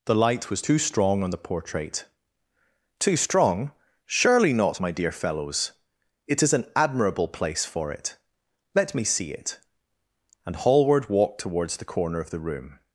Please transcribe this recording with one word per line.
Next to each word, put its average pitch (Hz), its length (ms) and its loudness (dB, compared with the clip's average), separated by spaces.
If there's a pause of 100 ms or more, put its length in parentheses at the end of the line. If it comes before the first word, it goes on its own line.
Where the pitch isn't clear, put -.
The 113 100 4
light 117 340 2
was 98 120 -4
too 151 200 2
strong 98 440 2
on 92 80 -2
the 87 80 -4
portrait." - 680 -6 (920)
"Too 185 160 4
strong! 135 560 2 (340)
Surely 240 460 4
not, 101 300 0
my 90 120 -2
dear 85 200 -2
fellows? 78 600 -4 (560)
It 143 140 2
is 147 120 4
an 120 220 -2
admirable 120 520 2
place - 360 -4
for 76 280 -6
it. - 260 -12 (560)
Let 196 200 0
me 117 100 -4
see 80 280 -4
it." - 280 -10 (840)
And 85 120 -6
Hallward 139 520 4
walked 101 320 2
towards 87 360 -4
the - 80 -12
corner 85 360 -4
of 78 100 -8
the 85 100 -6
room. 71 380 -8 (160)